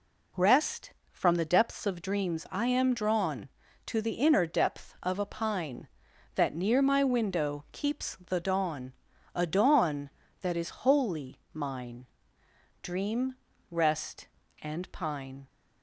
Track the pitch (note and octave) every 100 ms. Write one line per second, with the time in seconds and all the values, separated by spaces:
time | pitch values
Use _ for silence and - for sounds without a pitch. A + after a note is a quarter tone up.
0 | _ _ _ - F#3 C4+ - - - _
1 | _ - F3+ E3+ D#3+ F3+ A#3 - G3+ F3
2 | F#3+ G3+ F#3+ D#3+ - F#3+ B3 B3 C4 A#3+
3 | G#3 A3 F3 C3 - _ _ _ - A3
4 | G#3+ G3 D4 A#3+ E3 F3 C3 - - -
5 | F#3 F#3 G3+ - A3 G3+ D#3 A#2+ C#3 _
6 | _ _ - - E3 E3 G3 B3+ C4+ C#4
7 | C#4 B3 G#3+ F3 D3 D3 - - C#4+ D4
8 | - - - F3+ F#3 F#3+ F#3 C#3+ B2+ -
9 | _ _ - - E3+ F#3+ A#3+ D4 E3+ D3
10 | C#3+ _ _ _ F3+ E3+ E3+ - B3+ C#4+
11 | A#3+ D#3+ C3 C3 _ D#3 C#3+ C3 B2 A#2+
12 | B2 _ _ _ _ _ _ _ - F3+
13 | G3+ A#3 C4 B3+ _ _ _ E3 D#3+ D#3
14 | - - - _ _ _ D3+ D#3 F#3 -
15 | D#3+ D3 C3+ C3+ C3+ _ _ _